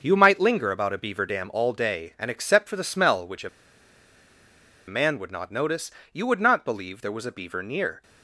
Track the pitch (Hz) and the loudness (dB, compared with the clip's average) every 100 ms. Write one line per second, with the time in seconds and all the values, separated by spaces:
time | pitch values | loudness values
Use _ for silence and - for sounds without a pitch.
0 | 139 196 196 196 202 233 107 95 101 98 | 4 8 8 8 2 2 -2 0 -2 -2
1 | 110 101 95 101 92 107 120 117 117 90 | -6 -4 -4 -4 -4 0 0 0 -2 -2
2 | 82 - 120 - - 208 - 196 175 190 | -8 -8 -8 -6 4 4 4 -8 -6 2
3 | 175 98 90 92 98 _ _ _ _ _ | 4 4 -2 -10 -12 _ _ _ _ _
4 | _ _ _ _ _ _ _ _ - 107 | _ _ _ _ _ _ _ _ -8 0
5 | 151 135 92 90 90 110 151 160 - - | 0 -2 -8 -8 -6 -4 -2 -4 -8 -14
6 | - 151 247 208 226 240 - 107 92 98 | -16 -6 -2 2 2 2 -2 -6 -8 -8
7 | 104 110 120 101 90 92 98 156 165 80 | -8 -6 -8 -8 -8 -8 -6 -4 -4 -6
8 | _ _ | _ _